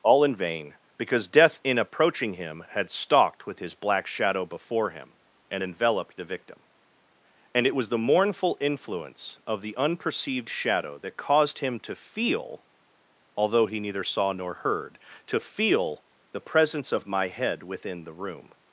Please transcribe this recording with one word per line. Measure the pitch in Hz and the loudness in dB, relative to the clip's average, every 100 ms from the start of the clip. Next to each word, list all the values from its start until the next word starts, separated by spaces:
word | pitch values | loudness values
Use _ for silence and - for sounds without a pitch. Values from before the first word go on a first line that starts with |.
All | 107 135 | 6 6
in | 143 | 6
vain; | 104 87 82 73 - _ - | 2 -4 -4 -10 -18 _ -10
because | 147 123 101 | 0 0 4
Death, | 147 160 - | 6 6 4
in | 135 120 | 0 0
approaching | 104 - 160 - 113 | 0 2 2 2 -6
him | 90 82 80 - | -6 -10 -10 -6
had | 107 90 | -4 -4
stalked | - - 147 92 - | -6 4 6 6 2
with | - 95 | -12 -8
his | 90 | -10
black | - 101 95 - | -4 0 0 0
shadow | - 104 95 87 | 0 0 0 -4
before | 85 - 113 104 | -8 -4 -2 -2
him, | 80 65 _ _ _ _ | -4 -18 _ _ _ _
and | 98 | -6
enveloped | 92 85 117 101 85 | -4 2 2 2 -4
the | - | -10
victim. | 85 92 - - _ _ _ _ _ _ _ _ _ | -8 -10 -10 -20 _ _ _ _ _ _ _ _ _
And | 123 123 | 0 2
it | |
was | 135 110 | 0 -2
the | 113 | 0
mournful | 117 165 202 - 180 151 | 4 4 4 0 -2 0
influence | 143 143 - 92 73 - - - | -2 -2 -6 -6 -8 -14 -16 -14
of | - 107 | -6 -6
the | 104 | -6
unperceived | 107 147 170 165 - - 127 120 | -2 -2 -2 -4 -6 -6 -6 -6
shadow | - 117 95 78 73 | -4 0 0 -2 -10
that | 95 - | -12 -10
caused | - 147 147 - | 2 4 4 0
him | 135 117 | -6 -6
to | - | -10
feel, | 95 - - 233 95 71 73 _ _ _ _ _ _ _ | -12 -10 -4 -2 -2 -4 -14 _ _ _ _ _ _ _
although | - 107 117 | -2 2 4
he | 107 107 | 2 0
neither | 104 98 | -4 -4
saw | 95 - 98 | -4 0 -2
nor | 95 90 | -2 -8
heard, | 87 139 90 69 - - - - | -4 -4 -4 -6 -18 -20 -20 -4
to | 117 | -4
feel | - - 220 135 85 76 _ _ _ | -4 -2 2 2 2 -4 _ _ _
the | 101 | -12
presence | - 160 156 156 131 | 0 2 4 0 -2
of | 110 101 | -4 -2
my | 98 95 | -2 -2
head | 98 123 82 | -2 -4 -4
within | 85 95 101 87 | -8 -8 -8 -10
the | 82 | -12
room. | 80 98 76 - _ _ | -10 -10 -10 -16 _ _